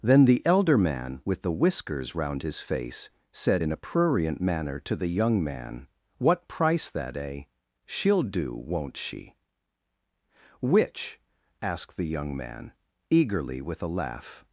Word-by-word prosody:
Then 135 +4 +9
the 125 -1 +6
elder 175 - +6
man, 65 -7 -1
with 95 -3 -2
the 90 - 0
whiskers 80 - 0
round 70 -4 -3
his - - -5
face, - - -5 0.2
said 90 -2 +1
in 80 -1 0
a 80 - -2
prurient 135 - +1
manner 80 -6 -1
to - - -3
the 90 - -3
young 105 +3 +2
man: 60 -5 -7 0.3
"What 170 +7 +3
price 160 0 +1
that, - - -6
eh? 70 0 -7 0.4
She'll 195 -4 +2
do, 90 - -3
won't 75 -6 -5
she?" - - -7 1.2
"Which?" - - +2 0.4
asked - - -4
the 90 - -2
young 75 -3 -4
man, 65 -2 -10 0.4
eagerly, 95 - +2
with - - -7
a - - -2
laugh. 80 -8 -6
85 Hz, 150 wpm, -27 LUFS, -, 1.2 s, Then